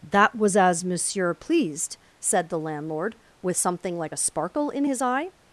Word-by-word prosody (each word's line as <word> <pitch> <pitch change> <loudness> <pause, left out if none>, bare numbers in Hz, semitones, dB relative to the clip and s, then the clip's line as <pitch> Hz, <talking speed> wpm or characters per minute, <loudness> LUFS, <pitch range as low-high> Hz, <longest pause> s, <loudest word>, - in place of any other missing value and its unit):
"That 205 +3 +6
was 215 -2 +3
as 180 -3 +5
monsieur 180 0 0
pleased," 165 - -1 0.2
said 175 -3 +2
the 175 - -3
landlord, 160 +6 -5 0.3
with 180 -1 -1
something 180 0 0
like 155 -2 -6
a - - -9
sparkle 180 - 0
in 280 +2 -2
his 275 -2 0
eye. 265 +7 0
180 Hz, 175 wpm, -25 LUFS, 165-225 Hz, 0.3 s, That